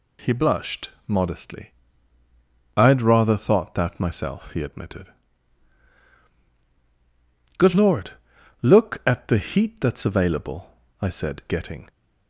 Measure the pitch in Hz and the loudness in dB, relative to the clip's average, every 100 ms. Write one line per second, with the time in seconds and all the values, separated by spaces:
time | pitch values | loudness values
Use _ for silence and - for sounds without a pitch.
0 | _ _ - 120 156 - - - - _ | _ _ -4 0 0 -2 -6 -12 -14 _
1 | - 101 87 - - - - _ _ _ | -4 -2 -2 -6 -12 -16 -18 _ _ _
2 | _ _ _ _ _ _ _ - 120 135 | _ _ _ _ _ _ _ 2 4 4
3 | 113 113 110 104 - 101 - - 85 - | 4 4 4 0 2 0 0 -4 -4 -2
4 | 87 - 76 - - 82 71 - - - | -6 -4 -8 -8 -10 -8 -8 -10 -16 -16
5 | - _ _ _ _ _ _ _ _ _ | -18 _ _ _ _ _ _ _ _ _
6 | _ _ _ _ _ _ _ _ _ _ | _ _ _ _ _ _ _ _ _ _
7 | _ _ _ _ _ - 185 180 208 131 | _ _ _ _ _ 0 2 4 2 0
8 | - - _ _ _ _ 117 202 226 - | -6 -20 _ _ _ _ 6 6 4 -4
9 | - 123 - 110 - 196 220 - 123 - | -2 -2 0 0 0 -2 -2 -2 -4 -2
10 | 110 98 90 73 - 73 - _ _ _ | -2 0 0 -2 -6 -12 -14 _ _ _
11 | 95 - 78 69 - 85 - 71 - _ | -6 -4 -8 -8 -6 -6 -6 -14 -16 _
12 | _ _ | _ _